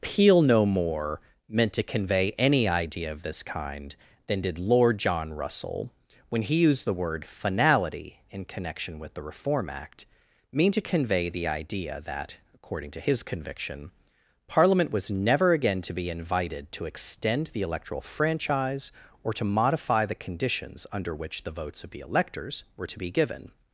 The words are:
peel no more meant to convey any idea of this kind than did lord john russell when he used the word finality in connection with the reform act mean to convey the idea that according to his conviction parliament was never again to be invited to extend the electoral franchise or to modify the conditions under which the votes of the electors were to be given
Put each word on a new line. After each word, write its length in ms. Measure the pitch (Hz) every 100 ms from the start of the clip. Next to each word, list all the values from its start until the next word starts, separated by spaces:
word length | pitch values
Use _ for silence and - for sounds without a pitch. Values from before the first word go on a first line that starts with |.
peel 400 | - - 202 180
no 240 | 143 113
more 560 | 101 95 85 78 76 76 _ _ _
meant 260 | 110 113
to 100 | -
convey 500 | - 113 98 95 95 -
any 300 | 131 143 107
idea 440 | 87 85 85 80
of 120 | 78
this 200 | 82 -
kind 520 | - 82 71 71 71 - _ _ -
than 140 | 101
did 160 | 92 82
lord 400 | 92 123 120 104
john 360 | 101 85 78
russell 580 | 76 67 - 50 50 117 _ _ _ _
when 120 | 117
he 140 | 107
used 300 | 165 165 135
the 80 | -
word 300 | 90 87 80
finality 960 | - - 104 95 147 135 85 80 78 - _
in 160 | 101 90
connection 520 | - 85 - - 78
with 160 | 78
the 80 | -
reform 460 | 76 - 139 147 85
act 380 | 69 - - - _ _ _ _
mean 200 | 135 185
to 100 | 196
convey 460 | - 170 120 92 87
the 200 | 87 82
idea 520 | 78 78 101 80 73
that 340 | 73 71 73 - _
according 380 | _ - 85 73
to 80 | 80
his 220 | - 131
conviction 680 | - 87 76 - - 69 80 _ _ _ _ _ _
parliament 420 | - 185 185 165
was 200 | 107 -
never 420 | 98 101 143 185
again 300 | 160 120 95
to 120 | -
be 160 | 90 87
invited 600 | 85 82 90 87 73 73
to 140 | - 80
extend 640 | - - - 110 123 156
the 140 | 110
electoral 400 | 90 80 - 71
franchise 920 | - - 156 160 - 139 131 139 - - - _
or 120 | 110
to 100 | 107
modify 600 | 101 104 120 156 - 110 104
the 80 |
conditions 720 | 110 - 85 131 - - - -
under 220 | 104 87
which 300 | 78 78 -
the 80 | -
votes 320 | 82 76 -
of 60 | -
the 100 | 71
electors 640 | 65 123 - - 98 - - -
were 80 | 92
to 120 | -
be 120 | 90
given 420 | 117 147 67 - _ _